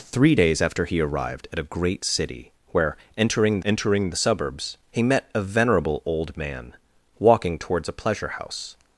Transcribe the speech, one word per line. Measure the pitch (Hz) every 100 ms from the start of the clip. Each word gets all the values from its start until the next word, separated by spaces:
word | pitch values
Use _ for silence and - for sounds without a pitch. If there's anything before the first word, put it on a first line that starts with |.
Three | - 127 151
days | 151 85 80
after | 82 - 82
he | 85
arrived | 73 71 64 62 -
at | -
a |
great | 76 87 87 101 -
city, | - 76 64 - _ _
where, | 90 78 - - -
entering | 113 117 107 104
entering | 98 104 110 101 95
the | 85
suburbs, | 117 95 71 71 - - _
he | 120
met | 120 135 -
a | 110
venerable | 95 107 120 98 78 73
old | - 80 80 -
man, | 73 65 58 - _ _ _ _
walking | 107 113 87 80
towards | - 87 78
a |
pleasure | - 110 107 -
house. | - - - - - _